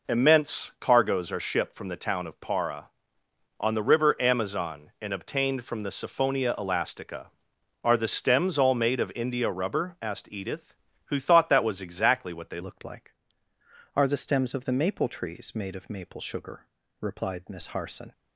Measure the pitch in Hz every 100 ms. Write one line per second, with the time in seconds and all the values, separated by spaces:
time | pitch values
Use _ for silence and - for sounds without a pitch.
0 | - 117 139 156 147 - - _ - 120
1 | 104 95 87 92 - - 95 - 98 87
2 | - 95 85 - - 98 85 73 - _
3 | _ _ _ _ _ _ 110 110 107 151
4 | 151 - 127 127 101 98 82 73 76 _
5 | 107 95 - 135 135 135 120 110 104 -
6 | 110 - 135 135 123 - 98 90 80 -
7 | - 69 67 _ _ _ _ _ 117 120
8 | 110 - - 127 185 143 131 123 117 123
9 | 98 120 123 123 113 92 92 143 180 -
10 | 113 101 - 104 95 160 _ _ _ _
11 | _ 143 - 170 151 135 110 92 90 87
12 | 113 127 92 82 82 85 92 - - 127
13 | _ _ _ _ _ _ _ - - -
14 | 139 139 - 139 127 135 127 127 170 -
15 | 127 - 85 85 - 107 98 95 - 101
16 | 87 - - 92 - 57 _ _ _ _
17 | 104 - 101 90 - 95 - 95 85 -
18 | - _ _